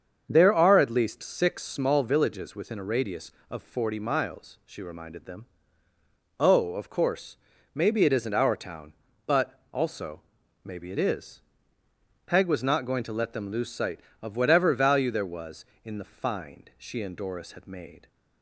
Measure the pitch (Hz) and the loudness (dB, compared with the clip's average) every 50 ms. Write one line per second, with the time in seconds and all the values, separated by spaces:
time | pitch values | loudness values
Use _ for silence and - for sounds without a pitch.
0 | _ _ _ _ _ - 117 156 180 196 214 170 165 185 202 185 143 117 117 123 | _ _ _ _ _ 4 6 6 6 6 6 6 6 8 8 6 6 4 2 2
1 | 117 107 - _ - - - - 180 175 - - - - - - 131 135 147 147 | 2 2 -2 _ -14 -14 -2 0 0 0 0 -2 -12 -8 -6 -2 0 2 2 2
2 | 127 110 135 156 151 113 98 98 87 80 - 104 92 - 113 104 95 98 113 127 | 2 2 2 2 2 0 0 -6 -10 -10 -8 -12 -10 -8 -8 -8 -4 -2 0 0
3 | 131 107 90 80 - - _ _ _ _ - 113 - - - 127 117 110 110 107 | 0 -2 -4 -8 -10 -14 _ _ _ _ -10 -10 -10 -6 -4 -2 -2 0 -2 -4
4 | 104 113 135 156 127 90 78 - - - - _ _ _ - - 98 87 82 82 | -2 -2 -2 -2 -2 -4 -6 -12 -16 -20 -20 _ _ _ -12 -10 -10 -10 -10 -10
5 | 82 80 80 85 78 - 90 98 117 _ _ _ _ _ _ _ _ _ _ _ | -12 -12 -14 -14 -12 -12 -14 -14 -14 _ _ _ _ _ _ _ _ _ _ _
6 | _ _ _ _ _ _ _ - 143 175 190 135 92 87 87 101 - - - - | _ _ _ _ _ _ _ 2 4 6 6 6 4 0 -6 -6 -8 -6 0 0
7 | 170 120 87 - - - - _ _ _ _ _ _ _ _ 131 165 208 214 220 | 0 0 0 -4 -10 -18 -20 _ _ _ _ _ _ _ _ 0 0 2 4 4
8 | 175 147 135 123 110 113 101 110 131 131 107 - - 98 85 80 76 78 - _ | 4 4 4 2 0 0 0 2 2 2 0 -2 -6 -12 -12 -12 -14 -18 -20 _
9 | _ _ _ _ _ - 147 135 127 - _ _ _ _ - 127 156 160 - - | _ _ _ _ _ 0 2 2 2 0 _ _ _ _ -2 -2 -2 -2 -2 -8
10 | 90 78 76 78 _ _ _ _ _ _ _ _ _ 104 92 87 85 90 95 127 | -8 -8 -8 -12 _ _ _ _ _ _ _ _ _ -10 -10 -8 -8 -6 -2 0
11 | 185 196 117 - - - - - _ _ _ _ _ _ _ _ _ _ _ _ | 0 0 0 -2 -6 -16 -20 -20 _ _ _ _ _ _ _ _ _ _ _ _
12 | _ _ _ _ _ - 175 185 190 175 156 117 120 135 147 151 127 120 131 127 | _ _ _ _ _ 0 2 2 4 2 0 0 2 0 0 0 0 -2 -4 -4
13 | 113 - 107 110 117 - - 113 101 98 101 117 120 - - - 113 95 82 - | -4 -4 -2 -2 -4 -2 -4 -8 -6 -4 -2 -4 -4 -4 -4 -4 -4 -4 -4 -8
14 | _ _ _ _ - 110 101 117 123 131 160 175 175 175 139 113 135 139 143 143 | _ _ _ _ -12 -8 -2 0 4 4 4 6 6 2 2 4 4 4 4 4
15 | 131 123 104 107 101 90 85 85 82 80 80 - - _ _ _ _ 113 107 104 | 2 0 0 -2 -2 -2 -6 -8 -10 -10 -12 -14 -20 _ _ _ _ -10 -8 -8
16 | 98 - - - - 127 107 95 80 73 71 - - - _ _ - - - 120 | -10 -12 -12 -6 -4 -4 -4 -4 -8 -12 -16 -20 -20 -20 _ _ -16 -8 -6 -6
17 | 104 92 92 95 101 95 92 90 82 - - - _ 101 95 92 85 - 80 78 | -6 -6 -6 -6 -6 -6 -6 -8 -10 -12 -16 -18 _ -12 -12 -12 -12 -14 -16 -20
18 | - _ _ _ _ _ _ _ | -20 _ _ _ _ _ _ _